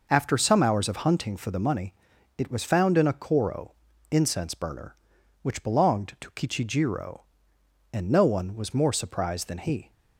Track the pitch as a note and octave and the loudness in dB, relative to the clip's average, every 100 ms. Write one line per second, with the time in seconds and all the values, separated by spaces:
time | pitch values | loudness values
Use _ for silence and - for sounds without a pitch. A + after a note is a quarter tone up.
0 | _ C#3+ - C3+ - G#3+ A#2+ G#2+ G2+ G2+ | _ 2 2 0 4 4 6 2 0 -2
1 | D#3 E3+ A2 G2 - F#2 A#2 B2 G2 _ | 0 0 -2 -6 -6 -2 -2 -2 -6 _
2 | _ _ _ - C#3 B2 - E3+ F#3+ E3+ | _ _ _ -8 -6 -6 0 2 4 4
3 | D#3 C3+ - D3+ G#2 - - _ _ _ | 2 0 0 2 2 -4 -12 _ _ _
4 | _ D#3 D#3 - E2 - E2 C2 - _ | _ 2 2 0 -6 -6 -6 -8 -14 _
5 | _ _ _ _ C3+ - A2 A#2 F3+ G#2 | _ _ _ _ -6 -4 0 2 4 2
6 | F#2+ - - - C#3 - A2+ C#3 D3+ F#2+ | -4 -14 -18 -8 -6 -4 -2 0 0 -2
7 | F#2+ - _ _ _ _ _ _ _ A2 | -8 -14 _ _ _ _ _ _ _ -6
8 | F2+ D#3 F3 G2+ F#2 G#2+ G#2+ C3 D3+ - | 2 4 4 2 -4 -8 -4 0 0 0
9 | - - F2+ F2 - F2 - B2 - _ | -4 -4 -4 -4 -8 -8 -6 -6 -8 _
10 | _ | _